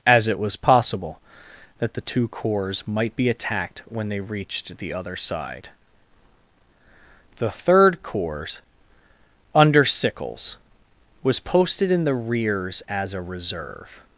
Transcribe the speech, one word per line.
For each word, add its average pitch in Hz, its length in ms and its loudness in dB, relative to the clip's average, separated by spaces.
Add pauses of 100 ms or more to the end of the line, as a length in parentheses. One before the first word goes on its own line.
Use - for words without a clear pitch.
As 117 220 6
it 107 120 -2
was 104 160 -2
possible 113 640 2 (600)
that - 140 -4
the - 80 -8
two 120 260 -2
corps 98 600 -4
might 110 280 -2
be 123 140 2
attacked - 580 -4
when 110 220 -6
they 101 100 -4
reached 98 600 -8
the 82 140 -8
other 90 220 -8
side, 67 540 -6 (1700)
the 117 100 -2
Third 185 540 4
Corps, 80 580 -6 (960)
under 151 280 8
Sickles, - 760 -2 (680)
was 131 160 0
posted 180 520 2
in 175 120 2
the 147 100 0
rears 113 760 -2
as 98 240 -4
a 95 80 -6
reserve. 87 840 -10 (140)